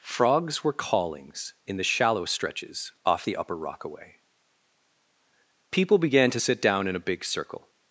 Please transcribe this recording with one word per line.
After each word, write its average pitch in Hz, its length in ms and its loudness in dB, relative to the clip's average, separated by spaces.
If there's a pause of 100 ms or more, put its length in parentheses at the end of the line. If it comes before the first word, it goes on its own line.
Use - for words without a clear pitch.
Frogs 143 600 2
were 147 100 0
callings 78 800 -4 (140)
in 98 100 -6
the 92 60 -2
shallow 110 420 2
stretches - 680 -6 (140)
off 87 220 2
the 101 100 -2
Upper 85 220 -6
Rockaway. 76 580 -10 (1600)
People 190 280 4
began 131 320 6
to 120 100 -2
sit 117 220 0
down 98 260 2
in 92 80 -2
a 90 60 -4
big 87 240 -4
circle. - 440 -8 (220)